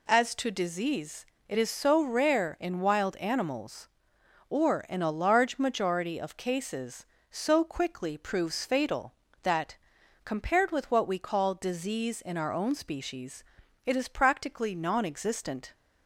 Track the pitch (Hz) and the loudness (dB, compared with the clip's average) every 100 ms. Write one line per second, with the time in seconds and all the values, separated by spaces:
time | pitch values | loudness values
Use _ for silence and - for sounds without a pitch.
0 | - 226 240 - 233 190 175 170 262 240 | 6 4 4 -4 -4 -2 -4 -2 -2 -2
1 | 151 - - _ - 208 226 - 285 320 | -6 -14 -18 _ -4 -2 0 0 4 4
2 | 285 233 294 262 165 - 180 180 190 208 | 4 2 4 2 0 -4 -4 0 2 2
3 | 196 - 190 262 170 123 107 - - _ | 0 -2 -2 0 -2 -4 -10 -16 -20 _
4 | _ _ _ _ _ 285 320 175 - 185 | _ _ _ _ _ 2 2 2 -2 0
5 | 165 156 185 226 254 - 269 254 190 175 | 0 2 6 6 4 2 0 2 0 2
6 | 170 165 151 - 247 269 - 139 123 - | -2 -4 -8 -6 -4 -2 -4 -8 -8 -12
7 | - _ _ - - 311 320 - 349 - | -20 _ _ -8 4 4 4 -2 -2 -2
8 | 165 151 - 190 165 - - 269 294 143 | -6 -6 -4 -2 -2 -4 0 0 0 -2
9 | 127 _ _ _ 180 160 147 - _ _ | -6 _ _ _ 0 0 -2 -14 _ _
10 | _ _ - 214 - 349 381 302 - 233 | _ _ -8 -6 0 2 2 -2 2 2
11 | 180 190 - 202 190 185 185 175 180 226 | 2 -4 0 2 2 0 -4 -4 -4 -2
12 | 233 220 - 175 156 139 214 285 - 143 | -2 -4 -6 -4 -2 0 -2 -2 -4 -8
13 | - 131 127 - _ - _ _ - 262 | -8 -10 -12 -14 _ -20 _ _ -2 -2
14 | 247 - 269 285 269 - 220 175 165 214 | -4 2 2 4 -6 -4 -4 -2 0 0
15 | 175 143 208 233 - 131 - _ _ _ | 0 -2 -4 -2 -4 -6 -10 _ _ _